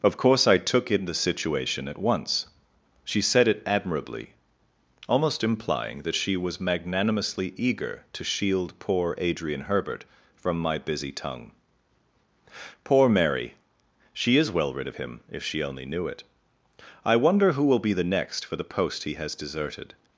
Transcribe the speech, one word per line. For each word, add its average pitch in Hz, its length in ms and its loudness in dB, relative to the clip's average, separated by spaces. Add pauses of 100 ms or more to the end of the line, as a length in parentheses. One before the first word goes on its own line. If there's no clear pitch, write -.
Of 101 140 4
course 131 300 6
I 101 100 8
took - 320 0
in 98 160 0
the 85 80 -6
situation 71 760 -2
at 73 120 -10
once. - 480 -2 (560)
She - 180 -2
said 120 260 4
it 107 180 2
admirably, 76 680 -2 (760)
almost 139 360 0
implying 71 580 -2
that 80 140 -4
she 98 200 -2
was 90 240 -4
magnanimously 92 960 -2
eager 113 580 -4
to - 100 -10
shield 95 560 -2
poor 90 400 -2
Adrian 78 420 -2
Herbert 90 440 -2 (340)
from 87 200 -2
my 80 200 0
busy 71 320 -4
tongue. 64 400 -10 (1300)
Poor 135 260 6
Mary! 73 460 2 (580)
she 120 220 2
is 151 160 4
well 76 220 0
rid 65 160 -6
of 64 80 -12
him 62 340 -10
if 71 140 -10
she 76 200 -4
only 67 220 -6
knew 82 220 -4
it. - 160 -8 (840)
I 113 120 4
wonder 185 360 4
who 139 120 0
will 135 140 6
be 104 140 0
the 90 120 2
next 90 400 -2
for - 120 -8
the 80 80 -6
post - 400 -2
he 76 100 -6
has 76 200 -8
deserted!" 73 600 -8 (240)